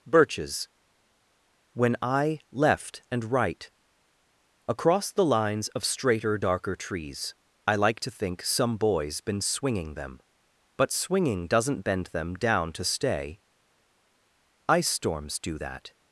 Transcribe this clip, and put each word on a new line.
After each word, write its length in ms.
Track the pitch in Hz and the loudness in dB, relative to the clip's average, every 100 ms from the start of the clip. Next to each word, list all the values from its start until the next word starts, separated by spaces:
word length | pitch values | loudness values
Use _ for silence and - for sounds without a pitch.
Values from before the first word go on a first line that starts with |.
| - | 6
BIRCHES 600 | 160 147 - 73 69 - _ _ _ _ _ _ _ _ _ _ | 6 6 2 -6 -8 -10 _ _ _ _ _ _ _ _ _ _
When 200 | 117 120 120 | 0 2 2
I 380 | 123 135 151 156 _ | 0 2 2 -2 _
left 520 | 123 147 90 - - _ | 2 4 4 -2 -18 _
and 140 | 123 | -4
right 440 | 110 127 101 - - _ _ _ _ _ _ _ _ _ - | 0 0 0 -2 -14 _ _ _ _ _ _ _ _ _ -6
Across 440 | 113 160 190 - | 2 4 4 0
the 140 | - | 2
lines 420 | 170 113 107 107 107 | 4 4 2 -2 -4
of 100 | 123 | -4
straighter 540 | - - 131 113 110 107 | -4 0 2 2 0 0
darker 400 | 98 90 - 90 | 2 0 -2 -6
trees, 580 | - 92 76 67 - - _ _ - | -6 -6 -6 -10 -10 -12 _ _ -2
I 80 | |
like 240 | 104 104 120 | 2 2 0
to 100 | - | -8
think 300 | - 95 87 | -6 -6 -4
some 360 | - - 120 110 | -4 0 0 2
boy's 420 | 110 87 76 78 | 2 2 -2 -6
been 220 | - 101 | -4 -4
swinging 540 | - - 139 107 78 | -4 -2 -2 -2 -4
them. 260 | 73 69 64 _ _ _ _ _ - | -8 -10 -14 _ _ _ _ _ 0
But 160 | 135 | 0
swinging 560 | - - 190 160 95 85 | 0 0 2 2 0 2
doesn't 340 | 117 120 143 | 2 2 -2
bend 240 | - 95 87 | 0 -2 -2
them 280 | 85 82 | -4 -4
down 360 | 90 117 104 82 | -2 2 2 0
to 120 | 82 | -4
stay. 560 | 90 - 135 82 71 92 _ _ _ _ _ _ _ _ _ _ _ _ - | -4 -2 -2 -2 -6 -12 _ _ _ _ _ _ _ _ _ _ _ _ 2
Ice 220 | 165 160 | 2 2
storms 540 | - 107 78 73 - | -2 -2 -4 -6 -8
do 180 | 92 78 | -6 -6
that. 380 | 71 65 - _ _ | -8 -10 -16 _ _